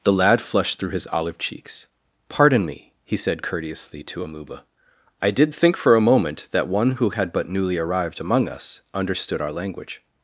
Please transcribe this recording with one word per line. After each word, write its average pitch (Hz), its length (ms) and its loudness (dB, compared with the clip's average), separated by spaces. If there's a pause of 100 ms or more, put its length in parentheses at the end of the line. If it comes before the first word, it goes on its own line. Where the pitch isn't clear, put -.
The 101 100 4
lad 98 280 4
flushed - 380 -2
through 92 100 -4
his 90 180 -4
olive 82 300 -4
cheeks. - 500 -10 (400)
"Pardon 135 380 4
me," - 260 -10 (140)
he - 100 -2
said 85 280 -2
courteously 78 600 -8
to 87 200 -8
Amuba. 76 400 -12 (580)
"I 101 100 4
did 143 220 2
think 170 240 4
for 120 200 6
a 113 60 6
moment 107 500 2
that 80 160 0
one 104 240 2
who 123 180 0
had 98 240 -2
but 90 160 -2
newly 92 280 0
arrived 85 440 -2
among 104 260 2
us - 340 -10 (120)
understood 92 480 -2
our 76 100 -4
language." 87 500 -8 (220)